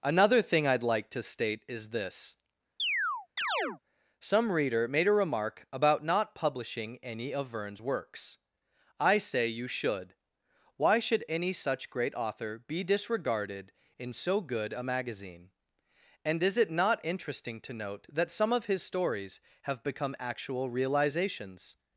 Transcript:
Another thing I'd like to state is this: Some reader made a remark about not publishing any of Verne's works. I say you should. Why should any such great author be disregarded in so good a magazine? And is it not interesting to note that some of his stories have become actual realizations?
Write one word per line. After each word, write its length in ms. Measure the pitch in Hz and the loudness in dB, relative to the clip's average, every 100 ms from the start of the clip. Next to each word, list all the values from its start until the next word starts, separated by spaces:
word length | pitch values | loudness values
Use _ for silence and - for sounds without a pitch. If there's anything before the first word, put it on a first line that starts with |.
Another 380 | 139 170 202 240 | 4 6 8 6
thing 240 | - 160 | 6 4
I'd 160 | 147 127 | 4 4
like 300 | 117 110 - | 4 2 0
to 100 | 127 | -6
state 420 | - - 110 110 - | -6 -2 -2 -2 -6
is 220 | 117 110 | -8 -4
this: 480 | 113 92 - - - _ _ _ _ - - 1077 960 784 - 1077 719 302 175 _ _ _ _ | -4 -4 -4 -6 -10 _ _ _ _ -2 0 -2 -4 -8 -6 -2 0 -2 -4 _ _ _ _
Some 320 | - 208 233 | 0 2 4
reader 380 | 170 139 117 120 | 2 2 2 2
made 180 | 143 185 | 2 4
a 60 | |
remark 520 | 208 185 117 107 - - | 4 2 0 -2 -6 -12
about 300 | 135 147 151 | 2 4 4
not 320 | 151 185 202 | 2 0 0
publishing 640 | - 156 131 113 - 110 120 | -2 -2 -2 -6 -6 -8 -8
any 280 | 127 113 127 | -10 -6 -4
of 140 | 143 135 | -4 -4
Verne's 340 | 113 104 104 | -6 -8 -8
works. 600 | 117 120 82 - - - _ _ _ _ _ _ | -4 -4 -4 -8 -8 -10 _ _ _ _ _ _
I 200 | 156 208 | 4 4
say 280 | - 131 117 | 2 0 0
you 200 | 117 123 | -2 -4
should. 480 | - 139 101 92 - _ _ _ _ _ - | -2 0 -2 -6 -20 _ _ _ _ _ 0
Why 220 | 156 226 | 2 4
should 240 | - 220 - | 2 0 0
any 240 | 165 180 | -2 -2
such 380 | 185 143 131 - | -2 -2 -2 -4
great 240 | 127 127 | -2 -2
author 500 | - 113 - 110 113 - | 0 -4 -4 -8 -8 -6
be 160 | 165 | -4
disregarded 920 | 180 202 - 226 131 110 101 98 98 _ _ - | 0 0 2 -2 0 0 -2 -6 -10 _ _ -10
in 140 | 123 | -8
so 280 | 120 175 202 | -4 0 0
good 320 | 156 117 107 | 0 -2 -2
a 100 | 120 | -4
magazine? 680 | 127 127 123 101 95 87 90 _ _ _ _ _ _ _ | -4 -4 -4 -8 -10 -14 -20 _ _ _ _ _ _ _
And 160 | 156 165 | -2 2
is 160 | 185 208 | 2 4
it 140 | 190 | 2
not 340 | 165 196 233 | 4 2 2
interesting 560 | 165 185 - 135 - 113 | 0 -4 -4 -6 -8 -10
to 140 | - | -10
note 320 | 117 104 101 - | -6 -6 -8 -6
that 200 | 143 170 | -2 0
some 200 | - 214 | 2 2
of 140 | 240 | 2
his 160 | - 190 | 0 0
stories 580 | - 185 175 107 98 - _ _ | 0 0 0 -2 -6 -12 _ _
have 200 | - 127 | -6 -4
become 320 | 147 - 139 - | -4 -2 -4 -4
actual 520 | 123 - - 127 131 | -6 -6 -4 -4 -2
realizations? 1040 | 123 131 143 147 147 190 - 98 92 - - _ | 0 2 4 2 2 -2 -4 -10 -12 -16 -16 _